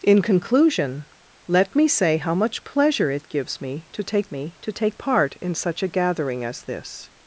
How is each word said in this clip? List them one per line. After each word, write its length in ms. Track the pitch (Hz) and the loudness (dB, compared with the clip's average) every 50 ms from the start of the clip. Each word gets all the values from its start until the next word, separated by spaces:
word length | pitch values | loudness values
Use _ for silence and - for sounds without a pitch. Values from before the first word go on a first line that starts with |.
| - | 6
In 200 | 202 202 208 180 | 6 4 4 4
conclusion, 800 | - 196 180 180 - 240 277 311 320 - - 147 131 131 143 147 - _ _ _ _ _ _ _ | 4 2 2 2 2 4 4 4 4 4 0 -2 -2 -4 -8 -12 -14 _ _ _ _ _ _ _
let 280 | - 175 180 196 - - | 2 2 2 2 2 2
me 120 | 285 311 | 2 2
say 300 | 302 - - 190 165 156 | 2 2 2 2 2 2
how 160 | 156 143 165 165 | 0 0 -2 0
much 300 | 185 208 226 - - _ | 0 0 -2 -2 -8 _
pleasure 480 | - - 285 285 302 285 - 185 139 | -4 0 2 2 2 2 2 0 0
it 180 | 135 147 - _ | -2 -4 -6 _
gives 320 | - 143 131 - - - | -4 -4 -4 -4 -8 -8
me 260 | 143 131 135 160 - _ | -8 -8 -8 -8 -10 _
to 120 | - - 202 | -10 -8 -6
take 280 | - - 208 208 - | -2 -2 -2 -2 -2
me 240 | - 135 139 170 - _ | -8 -8 -8 -8 -10 _
to 120 | - - | -10 -10
take 260 | 202 - 226 214 - - | -4 -2 -2 -2 -2 -4
part 380 | - 277 262 202 151 139 - - | -4 0 2 2 2 2 -2 -6
in 140 | - 180 170 | -6 -6 -6
such 280 | - - 180 160 - | -4 -4 -4 -4 -2
a 60 | 196 175 | -6 -2
gathering 560 | - 190 180 180 175 170 147 135 123 127 120 | -2 0 0 0 0 -2 -2 -2 -2 -4 -4
as 180 | 117 123 - | -6 -8 -8
this. 460 | - - 120 85 - - - - - - _ _ _ | -8 -8 -8 -8 -8 -12 -16 -18 -20 -20 _ _ _